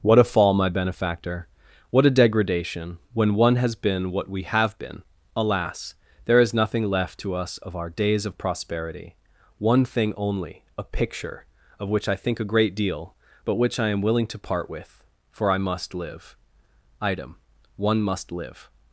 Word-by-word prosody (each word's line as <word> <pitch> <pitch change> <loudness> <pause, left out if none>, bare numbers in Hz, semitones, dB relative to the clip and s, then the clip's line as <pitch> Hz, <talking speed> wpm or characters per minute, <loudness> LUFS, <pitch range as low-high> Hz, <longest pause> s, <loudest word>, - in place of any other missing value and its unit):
What 110 +3 +8
a - - +11
fall, 105 -4 +5
my 95 -1 +3
benefactor! 90 -2 -4 0.4
What 130 +3 +7
a 135 -2 +3
degradation, 90 -7 +3 0.2
when 105 -2 +3
one 120 +3 +6
has 120 -2 +1
been 95 -3 -1
what 100 - -3
we 95 0 -5
have 110 +1 +1
been! - - -12 0.3
Alas! 105 -6 -2 0.3
There 120 +1 +7
is 115 -2 +4
nothing 110 -1 +1
left 95 -1 -2
to 95 -3 -4
us 90 -1 -5
of 95 -1 -12
our 85 -1 -6
days 105 +3 +1
of 105 - -7
prosperity! 80 -1 -6 0.5
One 120 +5 +4
thing 110 -3 -1
only, 100 -5 -4
a - - -7
picture, - - -5 0.3
of 100 -1 -6
which 105 0 0
I 100 - +2
think 115 +4 -3
a 105 -2 -4
great 110 -4 +4
deal, 100 -2 -3 0.3
but - - -1
which 120 +1 +1
I 110 -3 +1
am 100 -1 0
willing 115 +3 +2
to 110 -1 -10
part - - -4
with, - - -13 0.3
for 100 -3 0
I 95 - +3
must 90 -1 -4
live! 90 -2 -10 0.6
Item, - - -3 0.4
one 110 +2 +1
must 95 -4 -3
live!" 85 0 -10
100 Hz, 180 wpm, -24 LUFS, 95-110 Hz, 0.6 s, a